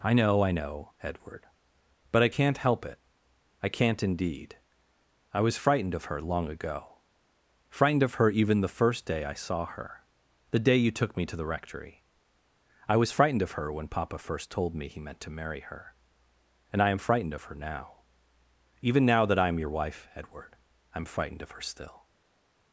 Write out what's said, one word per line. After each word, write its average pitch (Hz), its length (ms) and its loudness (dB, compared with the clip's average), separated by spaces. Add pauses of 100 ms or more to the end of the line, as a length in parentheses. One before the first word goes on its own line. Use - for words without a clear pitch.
"I 107 100 2
know, 107 300 6
I 95 80 4
know, 73 500 -4
Edward; - 440 -12 (640)
but 117 120 6
I 117 60 4
can't 139 300 0
help 120 280 0
it, - 140 -14 (640)
I 101 80 -2
can't 117 320 0
indeed; 85 580 -4 (720)
I 104 80 0
was 113 160 2
frightened 113 360 2
of 80 120 -6
her 73 160 -6
long 87 260 -2
ago; 78 520 -10 (720)
frightened 143 340 2
of 127 120 0
her 113 140 6
even 104 320 4
the 92 80 0
first 117 360 0
day 80 200 -2
I 71 80 -6
saw 85 320 -4
her, - 420 -14 (440)
the 117 80 2
day 127 180 4
you 120 140 4
took - 260 -2
me 90 80 0
to 85 100 -10
the 82 100 -4
Rectory. - 600 -10 (840)
I 107 80 4
was 113 160 4
frightened 143 300 4
of 90 100 0
her 76 220 -6
when 78 140 -6
papa 80 300 -6
first - 320 -8
told 87 240 -2
me 76 140 -6
he - 140 -14
meant 76 200 -14
to - 80 -12
marry 78 320 -8
her; - 360 -18 (760)
and 101 100 2
I 101 100 6
am 98 140 -2
frightened 110 280 2
of 71 120 -10
her - 100 -14
now; 73 500 -10 (760)
even 127 240 4
now 117 200 6
that 98 140 4
I 90 100 4
am 85 100 0
your 76 120 -4
wife, 76 440 -4
Edward, - 400 -16 (400)
I'm 82 100 -6
frightened 80 360 -6
of - 100 -12
her - 100 -16
still." - 440 -14 (680)